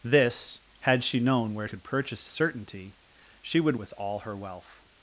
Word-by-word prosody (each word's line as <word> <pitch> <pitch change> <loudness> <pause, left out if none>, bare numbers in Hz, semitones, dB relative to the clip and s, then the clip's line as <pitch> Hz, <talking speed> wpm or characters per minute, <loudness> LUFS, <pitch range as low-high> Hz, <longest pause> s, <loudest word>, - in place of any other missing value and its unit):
This, 120 -1 +4 0.2
had 130 -2 +5
she 125 0 +2
known 120 -3 +2
where 105 0 -5
could 105 -3 -10
purchase 135 -2 -3
certainty, 105 - -3 0.4
she 165 - +1
would 155 -4 +3
with 105 -5 -10
all 100 +1 -4
her 110 -3 -9
wealth. 95 -3 -13
120 Hz, 165 wpm, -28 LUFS, 100-130 Hz, 0.4 s, had